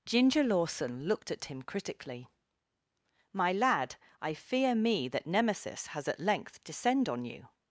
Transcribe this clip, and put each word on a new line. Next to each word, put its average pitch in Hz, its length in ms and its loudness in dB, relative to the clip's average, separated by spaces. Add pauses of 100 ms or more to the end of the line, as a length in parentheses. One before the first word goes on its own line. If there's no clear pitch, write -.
Ginger 254 380 4
Lawson 160 640 0
looked - 260 -2
at - 140 -6
him 131 160 -8
critically. 127 640 -8 (1040)
''My 185 240 2
lad, 202 380 2 (260)
I 156 120 -4
fear 254 420 0
me 220 320 2
that 127 200 -4
Nemesis 208 600 0
has - 200 -6
at - 120 -2
length 180 440 -2
descend 247 440 0
on 123 160 -2
you. 120 240 -10 (240)